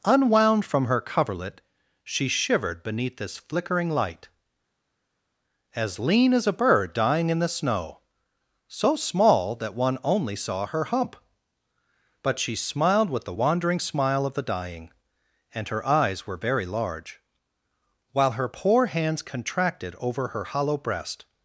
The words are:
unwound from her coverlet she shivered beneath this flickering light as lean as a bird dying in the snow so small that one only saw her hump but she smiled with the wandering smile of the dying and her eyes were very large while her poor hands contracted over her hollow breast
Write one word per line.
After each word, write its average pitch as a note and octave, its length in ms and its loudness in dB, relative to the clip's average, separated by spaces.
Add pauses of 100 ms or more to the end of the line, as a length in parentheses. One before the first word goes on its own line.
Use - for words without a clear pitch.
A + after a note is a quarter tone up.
unwound A3 600 6
from C3+ 200 2
her B2 140 2
coverlet G2+ 640 -2 (420)
she - 240 -4
shivered G#2 540 0
beneath A#2 360 -4
this G2 200 -8
flickering E3+ 540 -2
light G#2+ 380 -2 (1500)
as A2 240 -4
lean A3+ 340 4
as B3 120 2
a G3+ 80 2
bird A#2 400 2
dying D3+ 380 2
in E3 80 0
the E3+ 100 0
snow F#2 520 -4 (680)
so - 280 0
small D3+ 600 2
that A2 180 -6
one B2+ 300 0
only C#3+ 320 0
saw G2+ 320 -4
her D#3 180 -2
hump - 320 -2 (1040)
but C3 160 0
she A2+ 180 -4
smiled F#3+ 520 0
with B2+ 140 -4
the F#2+ 100 -8
wandering E3 480 0
smile C#3 460 0
of C3+ 80 -4
the C#3 100 -4
dying F2 480 -6 (600)
and G#2+ 160 -6
her G#2+ 160 -4
eyes C3 400 0
were F#2+ 120 -8
very A#2 280 -2
large F2+ 560 -6 (920)
while C3+ 180 4
her A#2+ 180 -2
poor A#3 380 2
hands D#3 380 -2
contracted - 760 -4
over B2 300 -2
her G#2 160 -6
hollow C#3+ 320 -2
breast - 480 -6 (200)